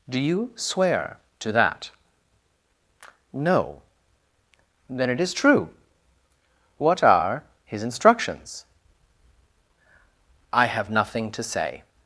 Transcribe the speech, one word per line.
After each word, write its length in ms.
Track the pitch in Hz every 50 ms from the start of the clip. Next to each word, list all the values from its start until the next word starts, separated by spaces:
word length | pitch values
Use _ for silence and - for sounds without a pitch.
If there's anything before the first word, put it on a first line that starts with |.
| _ -
"Do 100 | 127 127
you 320 | 139 151 175 196 233 254 -
swear 640 | - - - - 185 190 180 143 92 76 - - _ _ _ _ _
to 100 | - 110
that?" 400 | 104 117 107 85 - - - - _ _ _ _ _ _ _ _ _ _ _ _ _ _ _ _ _ _ _ _ _ _ - - _ _ _ _
"No." 520 | - 135 147 170 185 131 73 64 73 67 _ _ _ _ _ _ _ _ _ _ _ _ _ _ _ _ _ _ _ _ _ -
"Then 220 | 131 127 127 123
it 100 | 123 123
is 100 | 180 180
true. 380 | - - - 285 285 - 85 80 - _ _ _ _ _ _ _ _ _ _ _ _ _ _ _ _ _ _ _ _ _
What 240 | 143 156 180 - -
are 400 | 117 95 85 82 95 113 147 - _ _ _ _
his 160 | - 110 104 107
instructions?" 840 | 123 120 - - 214 240 233 - - 80 65 - - - - - _ _ _ _ _ _ _ _ _ _ _ _ _ _ _ _ _ _ _ _ _ _ _ _ _ _ _ _ _ _ _ _ _ _ _ _ _
"I 140 | - 117 123
have 240 | 113 - 113 101 107
nothing 420 | 110 107 104 - - 117 110 107 -
to 100 | - 113
say." 420 | - - 95 80 67 64 - _ _ _ _ _